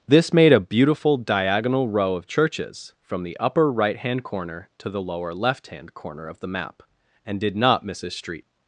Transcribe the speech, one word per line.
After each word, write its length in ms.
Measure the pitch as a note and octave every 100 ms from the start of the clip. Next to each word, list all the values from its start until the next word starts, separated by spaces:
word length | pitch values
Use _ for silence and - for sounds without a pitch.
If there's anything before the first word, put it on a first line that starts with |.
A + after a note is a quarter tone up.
| -
This 260 | D3+ E3
made 180 | E3 D#3+
a 80 | A#2+
beautiful 560 | F2+ A2 C#3 D#3 D3+
diagonal 720 | C#3 A2+ G2+ F#2+ G2+ A#2+ C3 B2
row 280 | G#2 F#2+
of 120 | F#2 -
churches 680 | - D#3 - C#2+ - - _
from 180 | _ F#2+
the 140 | F2 -
upper 320 | A#2+ E3 D3+
right 260 | A#2 G#2 -
hand 260 | B2 B2+
corner 440 | B2+ G2 E2+ E2+ - _
to 100 | G#2+
the 120 | G2+
lower 320 | F2+ F2 F2
left 340 | F2 A#2+ C3 -
hand 260 | D#2 D#2
corner 340 | - - D2+ D#2+
of 120 | -
the 80 | F#2
map, 360 | F#2 E2+ _ _ _ _ _
and 160 | - G2+
did 160 | G#2 G2
not 280 | B2+ A2
miss 180 | G2+ F2
a 80 | F2+
street. 340 | - - D#2+ _ _